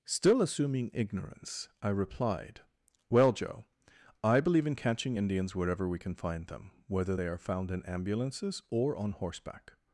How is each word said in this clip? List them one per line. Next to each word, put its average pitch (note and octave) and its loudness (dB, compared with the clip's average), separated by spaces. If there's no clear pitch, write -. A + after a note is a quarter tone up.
Still A#3 4
assuming C#3 0
ignorance, - -4
I G#2 0
replied, G2 -2
Well, B2 8
Joe, G2+ -8
I A2+ 6
believe D#3+ 4
in D3 0
catching A#2+ -2
Indians F#2+ 0
wherever F2+ 0
we F2 -2
can F2+ -6
find E2 -6
them, - -16
whether F#2+ 0
they F2+ -2
are F2 -4
found F#2 -4
in F2+ -4
ambulances G#2+ -4
or B2 0
on G#2 -2
horseback." - -8